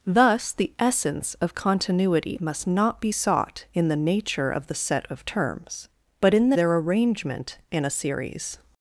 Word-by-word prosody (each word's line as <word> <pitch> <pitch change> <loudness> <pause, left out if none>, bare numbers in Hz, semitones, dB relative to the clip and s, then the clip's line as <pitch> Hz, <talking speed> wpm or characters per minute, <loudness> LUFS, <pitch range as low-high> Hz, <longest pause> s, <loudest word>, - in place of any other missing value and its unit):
Thus 235 +4 +5
the - - -2
essence 235 - 0
of 170 0 -3
continuity 185 -3 +1
must 155 -2 -4
not 205 +5 +1
be 220 -2 0
sought 210 - 0
in 170 -3 +1
the 155 - +1
nature 155 -4 0
of 135 - -5
the - - -6
set - - -2
of - - -11
terms, - - -5 0.3
but 195 +1 +5
in 235 +4 +6
the 275 - +4
their 170 -5 +3
arrangement 170 - -1
in 160 -4 -1
a 140 - -1
series. 140 0 -4
180 Hz, 170 wpm, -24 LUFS, 155-215 Hz, 0.3 s, in